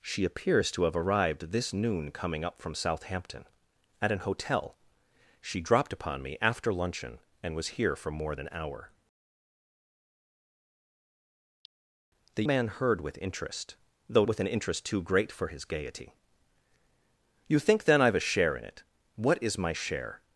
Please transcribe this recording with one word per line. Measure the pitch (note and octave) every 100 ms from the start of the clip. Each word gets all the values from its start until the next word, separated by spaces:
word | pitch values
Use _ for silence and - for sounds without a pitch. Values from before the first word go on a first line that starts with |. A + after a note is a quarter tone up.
"She | - -
appears | F2+ - - D3 D#2
to | -
have | E2+
arrived | E2+ F2 G2+ F2 D2+ E2
this | A2+ -
noon | F#2+ A#2 F#2 D2+
coming | - F2+ D#2
up | E2+ -
from | E2+
Southampton; | D2+ F2 D#2+ - F#2 - - - _ _ _ _ _
at | G#2+
an | G2+
hotel. | G2+ F#2+ - B2 - _ _ _ _ _ _ _
She | - F#2+
dropped | E2 A#2 -
upon | - - C#2
me | C2+ C#2+
after | A2+ A#2 A#2
luncheon | F2+ F2 - A#1+ A1+ _ _
and | F2
was | D#2+ - -
here | G#2
for | - D#2+
more | D#2 D#2 D2+
an | -
hour." | E2 D#2 C2 - _ _ _ _ _ _ _ _ _ _ _ _ _ _ _ _ _ _ _ _ _ _ _ _ _ _ _ - _ _ _ _ _ _
The | -
man | A2 C3+ A#2
heard | - B2+ F#2+
with | C#2+ -
interest, | F#2+ - - - - - _ _ -
though | A2+ G#2
with | A2
an | F#2+
interest | A2 - E2
too | - G#2
great | E2+ F#2 A2
for | - E2+
his | C#2+
gaiety. | - D#2 C#2+ - A1+ _ _ _ _ _ _ _ _ _ _ _ _ _ _
"You | D3+
think | - G#3+
then | - D3
I've | B2 F#2+
a |
share | - G#2 E2 C2
in |
it? | G#1+ - _ _ _
What | - A#2+ E3
IS | A2+ G2
my | E2+
share?" | E2 - D2 A#1 - _